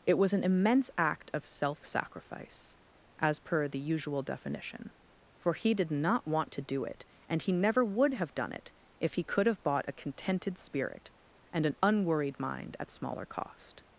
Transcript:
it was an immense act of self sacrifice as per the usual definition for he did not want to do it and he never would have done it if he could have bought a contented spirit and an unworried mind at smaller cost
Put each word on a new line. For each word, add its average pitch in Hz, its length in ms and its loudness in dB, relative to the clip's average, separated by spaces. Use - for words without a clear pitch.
it 156 120 6
was 190 160 4
an 202 100 2
immense 196 540 4
act 156 340 0
of 151 140 -4
self - 400 -4
sacrifice - 880 -8
as 151 180 4
per 151 300 0
the 143 100 -4
usual 147 460 -2
definition - 680 -8
for 170 160 0
he 220 220 2
did 175 160 0
not 160 340 2
want 156 280 0
to - 80 -4
do 135 220 -4
it - 220 -8
and 160 140 0
he - 80 0
never 208 340 4
would 247 300 2
have 180 200 -4
done 117 200 -4
it - 180 -12
if 165 140 -2
he 175 80 0
could - 220 0
have 226 160 0
bought 143 260 0
a - 60 -8
contented 185 680 -4
spirit - 500 -6
and 160 140 2
an 147 160 0
unworried 165 600 2
mind 135 400 -6
at 151 100 -8
smaller - 340 -6
cost - 600 -10